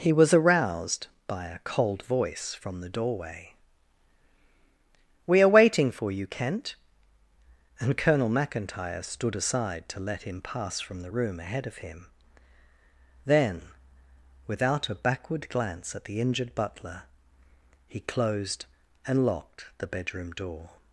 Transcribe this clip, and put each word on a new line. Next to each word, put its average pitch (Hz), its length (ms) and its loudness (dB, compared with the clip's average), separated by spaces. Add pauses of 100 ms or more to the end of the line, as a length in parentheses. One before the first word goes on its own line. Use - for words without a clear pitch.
He 165 120 2
was 156 200 8
aroused 151 760 4 (180)
by 92 180 -6
a 85 140 -12
cold 104 420 -2
voice 113 540 -4
from 90 260 -10
the 90 80 -12
doorway. 90 640 -8 (1700)
"We 185 160 8
are 196 120 8
waiting 214 360 8
for 104 200 -4
you, 98 140 -4
Kent," 147 500 -6 (1040)
and 123 160 0
Colonel 143 320 2
McIntyre 101 800 -4
stood 113 300 -4
aside 98 540 -4
to - 100 -10
let 95 240 -6
him 92 180 -10
pass 107 380 -8
from 92 240 -10
the 90 80 -12
room 101 320 -2
ahead 120 260 -6
of - 120 -12
him, 85 340 -16 (1120)
then 127 480 2 (760)
without 127 420 0
a 104 60 -6
backward 135 540 -4
glance 95 480 -4
at - 80 -12
the 104 160 -6
injured 123 340 -2
butler, 92 480 -6 (880)
he 113 100 -10
closed 104 680 -4 (380)
and 131 220 2
locked - 400 -4 (120)
the 95 100 -8
bedroom 90 420 -8
door. 85 440 -10 (180)